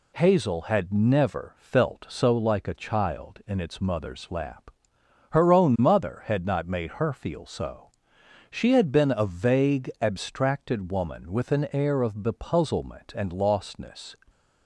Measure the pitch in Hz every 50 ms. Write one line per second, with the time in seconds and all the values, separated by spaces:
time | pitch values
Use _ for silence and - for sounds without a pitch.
0 | _ _ _ - 165 185 196 156 - 104 87 82 - - 110 104 92 90 104 101
1 | 107 120 131 147 139 101 - 69 - - _ _ _ - - 131 107 - - _
2 | - - - - - 123 120 117 110 110 107 98 - - 92 _ - - 117 110
3 | 101 87 71 - - - - - - - 101 95 85 78 - - 98 92 87 80
4 | 71 67 65 - - - 90 82 76 64 58 - _ - _ _ _ _ _ _
5 | _ _ _ _ _ _ - 160 170 175 175 185 185 143 120 110 120 151 202 196
6 | - 71 - - - - 110 98 87 101 95 85 82 87 92 87 85 80 - -
7 | 160 160 131 - - 98 - - 90 - - - 92 67 62 - - _ _ _
8 | _ _ _ _ _ - - - - _ - - - 240 262 262 208 143 120 147
9 | 147 139 123 107 107 101 87 87 95 123 127 135 139 143 143 135 131 - - _
10 | 120 107 98 - - - _ - 131 135 139 - _ - 131 104 95 85 95 95
11 | 90 80 64 60 62 80 92 117 123 - 147 143 147 - - 139 143 147 143 135
12 | 123 113 101 104 98 113 110 _ - - - 170 165 - 107 85 69 64 60 -
13 | _ - - 113 104 90 85 92 98 104 104 98 - - - - 65 57 - -
14 | - - - _ _ _ _ _ _ _ _ _ _